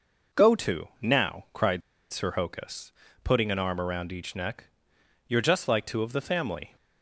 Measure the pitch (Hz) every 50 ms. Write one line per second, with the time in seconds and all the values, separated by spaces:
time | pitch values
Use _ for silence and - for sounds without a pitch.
0 | _ _ _ _ _ _ _ - 196 226 233 - - - 90 80 82 - _ _
1 | - 110 139 135 104 - 82 82 - _ _ - - 101 90 90 _ _ _ _
2 | _ _ - - - 92 - 95 87 82 - - - - - - - - _ _
3 | - - _ _ _ - 131 117 110 107 98 95 95 92 90 90 90 90 90 87
4 | 87 87 92 90 87 - - 98 90 98 - - - _ _ _ _ _ _ _
5 | _ _ _ _ _ _ 117 117 110 156 180 - - - 117 110 - - - 113
6 | 110 117 123 139 - - 180 175 156 110 85 76 - - _ _ _ _ _ _